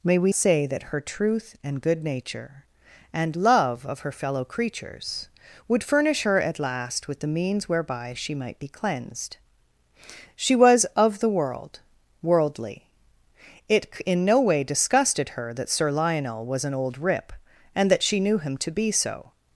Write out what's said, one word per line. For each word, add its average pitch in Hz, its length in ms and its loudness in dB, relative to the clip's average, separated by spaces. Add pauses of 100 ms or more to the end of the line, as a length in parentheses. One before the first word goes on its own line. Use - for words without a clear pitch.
May 180 140 4
we 185 160 2
say 156 340 2
that - 260 -6
her 147 60 -2
truth 214 640 -4
and 139 180 -6
good 160 220 0
nature, 135 600 -8 (480)
and 160 240 -2
love 170 500 4
of 135 140 -6
her 143 120 -6
fellow 135 320 -4
creatures, - 840 -8 (400)
would 240 140 2
furnish 294 420 2
her 196 200 2
at 156 180 -2
last 127 480 -6
with 143 120 -8
the 147 80 -4
means 185 400 -2
whereby 131 460 -4
she 151 200 -8
might 131 260 -8
be 143 80 -10
cleansed? - 680 -6 (1000)
She - 200 2
was 247 280 8 (120)
of 214 240 4
the 226 100 2
world, 147 500 -2 (420)
worldly. 151 640 0 (840)
It - 180 2 (200)
in 180 200 2
no 226 140 6
way 165 240 2
disgusted 151 680 2
her 117 240 -8
that 123 160 -8
Sir 151 200 0
Lionel 143 540 -2
was 131 220 -4
an 139 80 -2
old 131 240 -4
rip, 165 340 -2 (420)
and 196 160 2
that 180 120 4
she 208 180 0
knew 202 200 2
him 139 180 -6
to - 140 -6
be 214 200 -2
so. - 400 -4 (240)